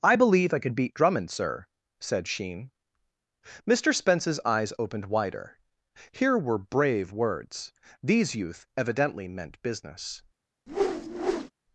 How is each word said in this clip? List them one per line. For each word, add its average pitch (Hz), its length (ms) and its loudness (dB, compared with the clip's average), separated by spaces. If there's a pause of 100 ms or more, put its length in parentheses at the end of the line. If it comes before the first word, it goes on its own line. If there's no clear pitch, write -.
"I 208 120 6
believe 185 400 6
I 139 60 0
could 117 140 -2
beat 127 200 0
Drummond, 151 360 2
sir," 71 360 -6 (340)
said 92 260 -4
Sheen. 95 460 -8 (920)
Mister 247 260 4
Spence's 170 540 2
eyes 110 320 2
opened 107 260 -4
wider. 98 560 -2 (520)
Here 262 260 2
were 120 200 0
brave 104 540 0
words. 101 640 -4 (280)
These 190 320 2
youth 87 320 -8 (120)
evidently 117 500 -2
meant 90 340 -12
business. - 600 -10 (1500)